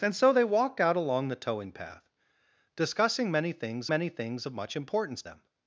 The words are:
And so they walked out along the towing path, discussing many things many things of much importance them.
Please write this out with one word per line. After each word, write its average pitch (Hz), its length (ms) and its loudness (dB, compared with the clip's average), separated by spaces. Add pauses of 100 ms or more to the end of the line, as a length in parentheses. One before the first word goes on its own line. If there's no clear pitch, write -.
And 208 140 0
so 262 180 6
they 247 100 6
walked 233 360 2
out 170 160 4
along 139 320 0
the 127 80 -2
towing 104 360 -4
path, 82 380 -14 (680)
discussing 220 540 0
many 160 220 0
things 117 400 -6
many 160 220 0
things 120 400 -6
of 127 80 -8
much 104 200 -8
importance 151 480 -4
them. 78 200 -18 (240)